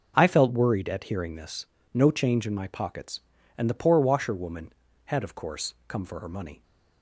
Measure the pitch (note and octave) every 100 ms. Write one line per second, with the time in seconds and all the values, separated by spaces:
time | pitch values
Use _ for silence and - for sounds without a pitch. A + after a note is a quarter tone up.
0 | _ - F3+ E3 C3 A#2+ B2 G2+ F2+ F#2
1 | - G2 E2+ D#2+ D#2+ - - _ _ A#2+
2 | C#3+ D3+ B2+ A#2+ A2 G2+ F#2+ - F#2+ -
3 | - - _ _ _ - A#2 A#2+ E3 E3
4 | C3 C#3 - F#2+ F2 E2+ E2 _ _ _
5 | - C#3+ G2+ - E2 D2 - _ _ A2
6 | F2 E2 E2+ F#2+ D#2+ D2 _ _ _ _